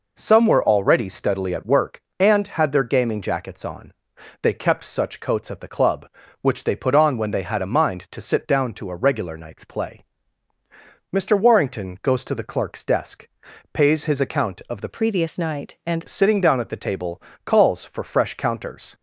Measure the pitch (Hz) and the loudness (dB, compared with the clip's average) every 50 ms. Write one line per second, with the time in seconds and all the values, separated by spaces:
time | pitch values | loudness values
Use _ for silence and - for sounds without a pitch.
0 | _ _ _ - - - 214 226 233 214 147 131 - - 107 101 98 120 160 156 | _ _ _ -12 2 4 4 6 6 4 4 4 4 4 2 4 4 4 2 2
1 | 107 95 - - - 110 98 95 95 92 87 80 - 104 131 135 95 - - - | 2 -4 -8 -4 -2 -2 -2 0 -2 -2 -4 -4 0 2 2 2 2 0 -8 -20
2 | _ _ _ _ 185 214 214 202 202 - - - 156 139 139 139 127 113 143 127 | _ _ _ _ 4 4 4 2 0 -4 0 0 0 2 2 0 0 2 0 0
3 | 123 117 110 104 92 107 90 87 - 98 85 - - 90 78 78 78 78 - _ | 2 0 -2 -4 -2 -2 -4 -4 -4 -10 -14 -10 -10 -10 -10 -10 -16 -20 -20 _
4 | _ _ _ - - - - _ - 117 101 - - 170 160 - - - - - | _ _ _ -20 -20 -20 -16 _ 0 0 0 2 0 0 0 0 -4 -8 -4 -4
5 | 104 - - - - - 117 107 - - 98 - - - - - 131 110 78 73 | -4 -4 -6 -10 -4 -4 -4 -4 -4 -8 -12 -12 -12 -14 0 2 2 2 2 -2
6 | 76 - _ - - - _ _ - 135 127 - - 120 101 - - 131 127 147 | -10 -20 _ -20 -20 -20 _ _ 0 0 0 0 -2 -4 -4 0 0 2 4 4
7 | 156 151 135 110 110 104 101 101 92 87 113 101 95 95 113 151 160 120 92 92 | 4 4 0 -2 -4 -2 -2 -4 -4 -4 -4 -4 -4 -2 0 0 0 0 -2 -6
8 | - _ - 120 - - - - - - 151 135 131 120 104 - 113 92 90 87 | -12 _ -14 -10 -4 -2 -2 -2 0 0 0 0 0 -4 -6 -8 -8 -8 -6 0
9 | 107 139 135 113 95 85 80 80 82 78 - - - _ - 110 92 - - - | 0 0 0 0 -6 -6 -8 -10 -12 -16 -16 -20 -20 _ -6 -6 -6 -6 -10 -20
10 | _ _ _ _ _ _ _ _ _ _ _ _ _ _ _ - - - _ _ | _ _ _ _ _ _ _ _ _ _ _ _ _ _ _ -20 -20 -20 _ _
11 | _ _ - 190 - - 214 196 190 240 233 202 147 135 - 113 98 92 92 - | _ _ -4 -4 0 2 0 4 6 6 6 6 4 0 -4 -6 -8 -8 -8 -4
12 | - 139 131 120 - - 139 107 107 - - 131 110 92 - - - - 120 85 | 0 0 0 0 -2 -6 -6 -6 -6 -4 -4 -4 -4 -4 -6 -10 -2 0 0 0
13 | - - - - - _ _ _ _ - - - _ _ _ - 147 143 156 151 | 0 -8 -16 -16 -18 _ _ _ _ -20 -20 -20 _ _ _ 2 4 4 4 2
14 | - 160 147 131 139 - - 156 123 101 92 - - - 120 101 107 101 - - | 0 -2 0 0 0 -2 0 -2 -2 -2 -4 -10 -10 -10 -8 -6 -6 -10 -4 -2
15 | 220 226 202 180 165 160 - - 170 160 151 143 - - - _ _ 170 170 165 | -2 0 2 0 -2 -2 -2 -4 -4 -4 -4 -6 -8 -12 -16 _ _ -4 -4 -4
16 | - - - - 196 208 214 202 175 160 135 127 113 - 117 104 - 113 98 82 | -4 -6 2 2 4 4 4 4 4 4 4 2 -2 -4 -6 -6 -4 -4 -4 -2
17 | 90 87 85 - - - - _ _ - 220 220 180 113 90 - - - - - | -4 -6 -8 -8 -16 -20 -20 _ _ 2 4 6 6 4 2 -2 -8 -8 -8 -8
18 | 98 - - 139 113 - - - - 127 117 110 - 78 65 - - - - _ | -8 0 0 0 0 0 -4 -4 -4 -4 -4 -4 -8 -10 -10 -10 -14 -16 -14 _